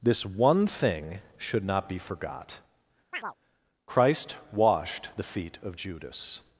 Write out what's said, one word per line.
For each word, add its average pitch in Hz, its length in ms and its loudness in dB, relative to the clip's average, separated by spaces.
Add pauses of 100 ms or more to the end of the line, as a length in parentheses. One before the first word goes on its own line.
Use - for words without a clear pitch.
this 117 240 4
one 131 420 4
thing 85 520 -2 (180)
should - 260 -2
not 98 240 0
be 95 100 -6
forgot: - 600 -10 (1300)
Christ 135 500 2 (160)
washed 104 640 2
the 104 60 -4
feet 85 400 -6
of 90 140 -8
Judas. 78 680 -10 (180)